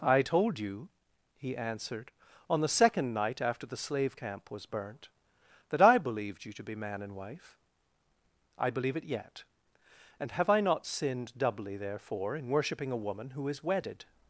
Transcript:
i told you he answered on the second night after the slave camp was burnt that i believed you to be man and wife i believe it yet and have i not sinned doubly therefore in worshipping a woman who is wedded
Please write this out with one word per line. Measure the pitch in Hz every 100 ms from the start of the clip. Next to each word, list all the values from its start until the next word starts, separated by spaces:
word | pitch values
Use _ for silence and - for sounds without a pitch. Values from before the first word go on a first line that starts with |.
i | - 135
told | 131 165 220 131
you | 104 98 165 _ _ _ _ _
he | 131 120
answered | 113 110 - 113 120 _ - - -
on | 160
the | 156
second | - 233 - 131
night | 110 107 131
after | 120 117 123
the | -
slave | - 139 135
camp | - 113 101 -
was | 107 -
burnt | 113 101 131 - _ _ _ _ - _
that | 147
i | 202 247
believed | 135 107 104 95 120
you |
to | 104
be | 107 110
man | 104 101
and | 101 98
wife | 98 160 - _ _ _ _ _ _ _ _ _ _ -
i | 127
believe | 120 131 143
it | 160
yet | 117 - - - _ _ _ _ - - _
and | 135
have | - 180
i | 208
not | 202 160 -
sinned | - 147 127 120 120
doubly | 127 107 101 98
therefore | 101 104 - 104 98 151
in | 123
worshipping | 143 147 - 139
a | 120
woman | 104 98 131
who | 131 139
is | 143
wedded | 160 190 110 - - _